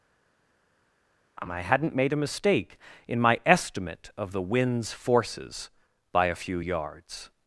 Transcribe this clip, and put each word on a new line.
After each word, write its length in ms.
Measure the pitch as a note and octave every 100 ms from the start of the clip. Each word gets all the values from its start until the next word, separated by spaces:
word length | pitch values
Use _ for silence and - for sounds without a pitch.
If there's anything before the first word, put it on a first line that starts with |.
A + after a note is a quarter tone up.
| _ _ _ _ _ _ _ _ _ _ _ _ _ -
I 200 | F2 F2
hadn't 320 | F2 C3 D#3
made 180 | B2+ C#3
a 40 | D3
mistake 600 | C#3+ - G3+ D#3 F2+ - - - -
in 140 | A#2+
my 180 | A#2+ A#2 -
estimate 640 | F3 - - F2 E2 - -
of 160 | G2+
the 100 | G2
wind's 500 | F2+ B2 B2+ A#2+ A2
forces 760 | - - A#2+ G#2+ - C2 - - _ _ _ _
by 160 | F2+ F2+
a 80 |
few 280 | E2+ - F2+
yards. 720 | E2+ F2 D2+ D2 _ - - _